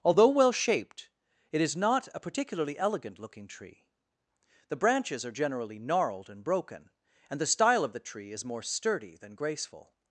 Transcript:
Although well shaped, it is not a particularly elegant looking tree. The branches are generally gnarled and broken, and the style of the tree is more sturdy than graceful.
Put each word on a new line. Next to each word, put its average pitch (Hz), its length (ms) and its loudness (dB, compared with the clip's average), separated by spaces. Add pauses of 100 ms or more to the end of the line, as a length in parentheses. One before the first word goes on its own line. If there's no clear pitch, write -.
Although 180 260 8
well 277 220 6
shaped, - 580 -2 (420)
it 156 100 2
is 147 140 0
not 220 380 0
a - 60 -8
particularly 165 580 -4
elegant 175 420 -2
looking 107 280 -14
tree. - 380 -18 (840)
The 151 60 -2
branches 180 500 0
are 120 60 -6
generally 120 480 -4
gnarled 123 500 -2
and 104 140 -18
broken, 139 460 -4 (400)
and 139 100 -8
the 151 60 0
style 220 380 4
of 117 100 -4
the 92 60 -10
tree 101 320 -12
is 107 120 -10
more 117 200 -8
sturdy 110 520 -4
than 104 200 -18
graceful. 147 580 -8 (160)